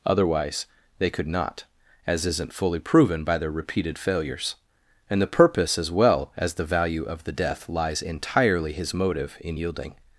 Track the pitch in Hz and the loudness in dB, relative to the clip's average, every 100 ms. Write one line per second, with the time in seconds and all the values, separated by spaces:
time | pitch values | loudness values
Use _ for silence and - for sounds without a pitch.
0 | - 98 90 80 73 - - _ _ _ | 2 2 2 0 -2 -8 -12 _ _ _
1 | 90 - 78 90 82 - - _ _ _ | -2 -2 -4 -2 -4 -6 -20 _ _ _
2 | - 85 87 82 78 - 95 85 - 165 | -4 -2 0 -2 -6 -2 -2 -2 4 6
3 | 120 82 78 82 80 80 - - 82 76 | 6 2 0 0 -2 -4 -4 -4 -4 -4
4 | - 90 73 62 - - _ _ _ _ | -2 -2 -4 -6 -8 -8 _ _ _ _
5 | _ 101 95 - 170 - 85 - 80 87 | _ 0 2 8 6 6 0 -2 -2 4
6 | 117 76 71 - 87 - 80 87 85 82 | 4 4 -2 -4 -4 -2 -2 0 0 -2
7 | 67 82 - 73 90 - - 82 80 78 | -4 -8 -8 -4 -4 -4 -6 -4 -2 -4
8 | - 80 - 131 120 90 78 80 82 87 | -6 -8 0 2 4 2 -2 -4 -4 0
9 | 95 78 69 - 87 78 82 76 67 - | 0 0 -6 -8 -8 -4 -4 -6 -10 -14
10 | - | -20